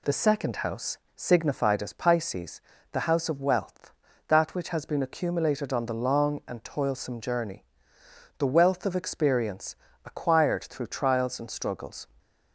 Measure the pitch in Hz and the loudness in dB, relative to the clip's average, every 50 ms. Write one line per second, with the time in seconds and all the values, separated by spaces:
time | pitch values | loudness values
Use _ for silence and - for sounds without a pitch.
0 | _ - 139 - - 214 214 - - 131 107 - - 90 82 - - - - _ | _ -2 -2 2 2 2 2 2 -2 -4 -4 -2 -4 -4 -4 -4 -8 -10 -10 _
1 | _ _ _ - - - 175 170 160 151 131 - 123 107 104 101 104 - - - | _ _ _ -14 2 4 4 4 4 0 0 2 2 2 2 2 0 -6 -8 0
2 | - 175 170 170 - - - 92 87 - - - _ _ - _ _ _ - 131 | 2 2 2 2 0 -4 -6 -6 -8 -8 -12 -18 _ _ -20 _ _ _ -6 -4
3 | - - 165 170 - - 147 139 139 139 127 110 90 - _ - - - _ _ | 0 2 0 0 0 -4 -6 -2 0 2 2 2 0 -4 _ -20 -20 -20 _ _
4 | _ _ _ _ _ - 156 156 156 - - 185 170 - - 160 143 - 151 143 | _ _ _ _ _ 4 4 4 4 2 -4 -8 -6 -4 -4 -6 -2 -2 -2 -2
5 | 135 131 - - 185 170 175 175 160 156 147 - 147 127 135 120 117 113 117 113 | -2 -4 -6 -6 -4 -2 -2 0 0 0 0 0 -2 -2 -2 -2 -2 -2 -4 -2
6 | 120 127 139 147 147 147 147 - _ - 127 117 _ - - 151 139 139 131 - | 0 2 4 4 2 2 0 -4 _ -10 -12 -12 _ -8 -4 -2 -2 -2 -2 -4
7 | - - 123 117 - 127 123 123 117 104 - - _ _ _ _ _ _ _ _ | -6 -8 -8 -6 -4 -4 -2 -2 -2 -4 -8 -12 _ _ _ _ _ _ _ _
8 | _ - - - - _ _ _ 147 131 131 165 175 185 185 - - 196 170 185 | _ -20 -20 -20 -20 _ _ _ -2 4 6 6 6 6 4 0 -4 -2 -2 -2
9 | - - - _ 160 143 131 123 117 107 95 95 - - - _ _ _ _ _ | -4 -6 -2 _ 2 2 2 2 0 -2 -4 -8 -12 -16 -16 _ _ _ _ _
10 | _ - _ - - 175 165 160 156 131 107 92 - - - - 123 - - - | _ -16 _ -4 0 2 4 4 4 4 2 -2 -4 -10 -8 -8 -8 -8 -4 -2
11 | 147 135 131 127 127 127 - - 117 - - - - 110 101 - - - - - | 0 2 2 2 0 -2 -4 -8 -10 -12 -8 -6 -4 -4 -4 -4 -8 -12 -12 -14
12 | - _ _ _ _ _ _ _ _ _ | -16 _ _ _ _ _ _ _ _ _